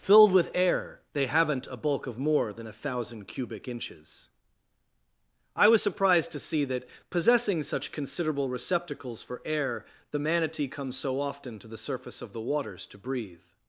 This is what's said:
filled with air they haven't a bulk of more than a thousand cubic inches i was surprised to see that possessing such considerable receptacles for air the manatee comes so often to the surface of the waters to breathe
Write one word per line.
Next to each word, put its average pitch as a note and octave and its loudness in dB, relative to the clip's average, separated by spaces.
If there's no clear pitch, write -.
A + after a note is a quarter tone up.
filled G#3+ 8
with F3+ 4
air C#3+ 0
they C#3 0
haven't C#3+ 0
a C3 -8
bulk C#3+ -2
of A2+ -6
more C3+ 0
than A2+ -10
a A2 -10
thousand A#2 -6
cubic A2+ -6
inches G2 -10
i F#3 6
was A3+ 6
surprised F#3 2
to C#3 -4
see D3 0
that B2+ -4
possessing F3+ 4
such C3+ -2
considerable C#3+ -2
receptacles B2+ -4
for - -8
air C#3 -2
the D3 -2
manatee D#3 0
comes C3 -6
so C3+ -2
often C3+ -6
to A2 -14
the A2 -8
surface - -6
of G#2+ -10
the A2+ -6
waters A#2 -4
to - -16
breathe G#2 -6